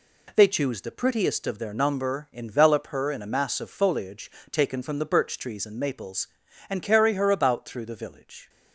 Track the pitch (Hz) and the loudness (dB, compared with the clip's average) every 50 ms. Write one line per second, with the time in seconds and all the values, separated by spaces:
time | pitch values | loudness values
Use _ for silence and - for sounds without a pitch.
0 | _ _ _ _ _ - - - 208 196 - - 147 131 120 101 - 117 - - | _ _ _ _ _ -2 6 6 6 6 6 0 0 0 -2 -4 -6 -10 -6 -2
1 | 240 262 247 226 196 147 - - - 127 110 104 113 104 104 117 139 147 143 131 | -2 0 0 2 0 0 -2 -2 -6 -6 -6 -4 -6 -6 -2 0 0 0 0 -2
2 | 131 131 131 147 147 _ _ 117 117 110 104 135 156 156 151 143 - - - 135 | -2 -4 -4 -4 -8 _ _ -10 -10 -2 4 6 6 6 6 2 0 -4 -4 -4
3 | 135 147 147 117 104 104 120 135 143 127 - - 120 - - - 196 190 156 120 | -2 -2 -4 -6 -6 -4 -2 -2 -2 -2 -4 -6 -8 -10 -2 0 0 2 2 -2
4 | 98 92 101 - - - - - - - - - 147 - - 127 123 - 147 143 | -4 -6 -12 -14 -16 -18 -18 -20 -16 -6 0 0 0 0 0 -6 -4 -4 -4 -4
5 | 156 147 185 165 - - - - - 127 110 101 - 110 104 117 139 143 131 - | -2 2 2 2 2 0 -6 -8 -8 -8 -8 -8 -10 -8 -6 -4 -4 -4 -4 -6
6 | 107 95 95 - - _ _ _ _ _ _ - - - 196 185 - - 214 220 | -12 -8 -8 -8 -8 _ _ _ _ _ _ -20 -10 -6 -6 -6 0 2 4 4
7 | 220 220 208 185 202 202 202 160 151 131 123 120 _ - - 127 113 113 113 107 | 4 4 2 2 2 2 4 4 4 2 2 0 _ -10 -8 -8 -8 -8 -8 -8
8 | 113 92 73 65 - _ - - - _ _ _ _ _ | -8 -10 -10 -16 -20 _ -20 -20 -20 _ _ _ _ _